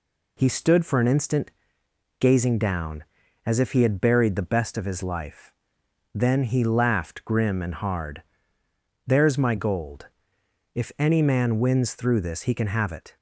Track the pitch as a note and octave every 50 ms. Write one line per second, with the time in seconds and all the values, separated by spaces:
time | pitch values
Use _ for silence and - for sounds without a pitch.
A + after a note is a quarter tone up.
0 | _ _ _ _ _ _ _ - C3 C3 - - - E3 E3 F3+ E3 - - B2+
1 | A#2 A#2+ C3+ D3 - - D3+ D3 - - _ _ _ _ _ _ _ _ _ _
2 | _ _ _ _ - B2+ C3 B2+ A2+ B2+ A#2 G#2+ G#2+ G2+ F#2 F2 E2 D#2 D#2 D#2
3 | - _ _ _ _ _ _ _ _ A#2+ A2+ A#2 C3 - - B2+ A#2+ A2+ G2+ F#2
4 | - A#2 A#2+ A#2+ A#2 G#2+ F#2 G2 F2+ - A#2 A#2 A2+ - - A#2 F#2 G2+ F#2 F2+
5 | F#2+ F#2 F2 E2+ D2+ D2 - - - - _ _ _ _ _ _ _ _ _ _
6 | _ _ _ G#2 A#2+ B2 C3 C#3 C3+ A2 A2+ B2+ A#2 A2+ A2+ A#2 A#2+ A#2+ A2 F#2
7 | E2 - - - _ - A2 A2 A2 G#2+ F#2+ F#2 F2 F2 E2 - G#2 G2+ F#2 E2+
8 | D#2 D2+ C#2+ - _ _ _ _ _ _ _ _ _ _ _ _ _ _ _ _
9 | _ - B2+ C#3 D3+ D#3 C3 C#3+ C3+ A#2+ A2+ G#2 - G#2+ G2 F2+ D#2 C#2+ D2 D2
10 | - - _ _ _ _ _ _ _ _ _ _ _ _ _ A#2+ A#2+ - - -
11 | D3 D3+ E3 D#3+ D#3 C#3+ C3 B2+ B2 A#2+ A2 G#2+ A#2+ B2+ C3 C3 B2 A2 - -
12 | A#2+ B2 A#2+ A2 E2+ E2+ E2 - - B2+ A#2+ - A2+ G2 F#2+ A2+ G#2+ F2+ D#2+ D2+
13 | _ - _ _